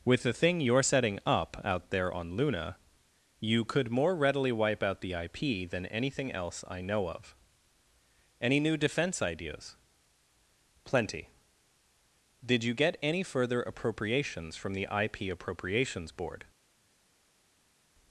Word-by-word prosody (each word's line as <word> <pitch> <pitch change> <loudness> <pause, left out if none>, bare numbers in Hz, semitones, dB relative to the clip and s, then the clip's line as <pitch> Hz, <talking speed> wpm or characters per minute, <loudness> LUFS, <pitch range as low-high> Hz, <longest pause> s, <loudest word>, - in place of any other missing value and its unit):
"With 125 0 +5
the 120 -3 +2
thing 170 +4 +4
you're 130 0 +6
setting 120 -7 +4
up - - +1
out 90 -2 -2
there 90 -2 0
on 85 0 -7
Luna, 145 +1 -1 0.6
you 115 +1 +3
could 130 0 0
more 135 +10 +3
readily 140 -4 +3
wipe 110 -2 +1
out 95 -1 0
the 90 -2 -5
I 85 0 -4
P 115 - -2
than 90 +1 -6
anything 130 +5 -3
else 90 -2 -6
I 90 +1 -8
know 100 +1 -1
of. - - -12 1.1
Any 135 +4 +4
new 155 +1 +3
defense 160 +4 +1
ideas?" 85 -2 -5 1.1
"Plenty. - - 0 1.1
Did 125 -1 +3
you 120 0 0
get 155 +7 +3
any 170 +6 +1
further 125 -4 0
appropriations 110 - -2
from 100 - -6
the 95 +1 -2
I 105 +1 +1
P 100 - -6
Appropriations 90 0 -2
Board?" - - -9
115 Hz, 140 wpm, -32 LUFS, 95-135 Hz, 1.1 s, you're